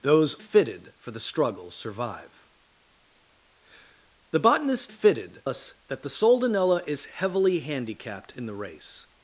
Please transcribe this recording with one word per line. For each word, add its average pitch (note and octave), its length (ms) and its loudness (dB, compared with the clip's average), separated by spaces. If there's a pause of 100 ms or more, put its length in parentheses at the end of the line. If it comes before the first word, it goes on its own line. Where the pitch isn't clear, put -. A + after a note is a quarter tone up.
Those D3+ 340 6
fitted B2 600 2
for - 140 -12
the A2 100 -10
struggle F#2+ 500 -2
survive. G#2 760 -10 (1800)
The D#3+ 100 2
botanists C4+ 460 2
fitted A2+ 580 0
us - 320 -6 (120)
that - 160 -8
the C#3 60 -8
Soldanella G#3 800 2
is D3 180 -4
heavily F#3 540 0
handicapped A#2 760 -8
in B2 100 -10
the A2 80 -8
race. G2+ 540 -12 (160)